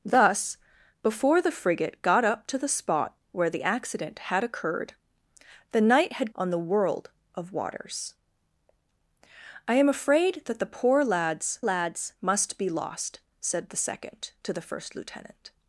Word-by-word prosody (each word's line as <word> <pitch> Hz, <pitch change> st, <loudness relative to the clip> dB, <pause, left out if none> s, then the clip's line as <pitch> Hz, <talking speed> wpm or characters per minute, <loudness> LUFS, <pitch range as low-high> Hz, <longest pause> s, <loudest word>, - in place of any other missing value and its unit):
Thus, -, -, +5 dB, 0.5 s
before 270 Hz, +10 st, +4 dB
the 355 Hz, -2 st, +1 dB
frigate 170 Hz, -, -1 dB
got 190 Hz, +6 st, +5 dB
up 210 Hz, +3 st, 0 dB
to 270 Hz, -, -2 dB
the 285 Hz, -, -3 dB
spot 285 Hz, -, 0 dB, 0.2 s
where 175 Hz, -2 st, +1 dB
the -, -, -6 dB
accident 205 Hz, -10 st, -3 dB
had 185 Hz, +1 st, 0 dB
occurred, 235 Hz, -, -4 dB, 0.8 s
the 225 Hz, -, +3 dB
night 255 Hz, +10 st, +6 dB
had 255 Hz, -4 st, -4 dB
on 185 Hz, -4 st, -2 dB
the 175 Hz, -, 0 dB
world 190 Hz, +4 st, 0 dB, 0.2 s
of 180 Hz, +1 st, -9 dB
waters. -, -, -6 dB, 1.5 s
"I 230 Hz, -, +3 dB
am 280 Hz, +2 st, +7 dB
afraid 310 Hz, +5 st, +3 dB
that 235 Hz, -1 st, -5 dB
the 195 Hz, -2 st, -4 dB
poor 265 Hz, +4 st, +4 dB
lads 165 Hz, -, 0 dB
lads 175 Hz, -7 st, -2 dB
must 195 Hz, +2 st, +2 dB
be 195 Hz, -2 st, -2 dB
lost," 165 Hz, -, -5 dB, 0.2 s
said -, -, -2 dB
the -, -, -13 dB
second -, -, -4 dB
to -, -, -3 dB
the -, -, -8 dB
first -, -, -10 dB
lieutenant. -, -, -14 dB
220 Hz, 155 wpm, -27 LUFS, 180-270 Hz, 1.5 s, am